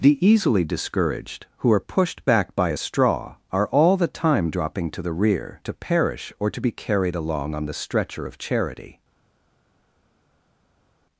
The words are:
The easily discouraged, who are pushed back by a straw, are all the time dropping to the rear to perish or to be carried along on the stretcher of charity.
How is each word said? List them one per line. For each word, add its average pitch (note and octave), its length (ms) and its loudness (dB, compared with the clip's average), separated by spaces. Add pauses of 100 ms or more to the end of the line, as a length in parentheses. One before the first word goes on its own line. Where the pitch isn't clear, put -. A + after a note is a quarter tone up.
The C#3 240 6
easily E3 380 4
discouraged, D#2+ 800 -4 (120)
who B2 140 2
are G#2 80 4
pushed - 460 -4
back A2 300 2
by F2+ 160 2
a D2+ 80 -2
straw, D2 640 -2 (140)
are G2 180 0
all E3 280 4
the F3+ 100 0
time A#2 440 0
dropping E2 400 -4
to - 100 -8
the E2+ 100 -4
rear E2 520 0
to F#2 100 -6
perish B2+ 680 -4
or G#2 120 -2
to - 100 -10
be A#2+ 100 0
carried F#2+ 440 -2
along D#2 400 -4
on D2+ 100 -4
the D2 80 -6
stretcher - 540 -4
of B1+ 120 -12
charity. C2+ 640 -6 (2250)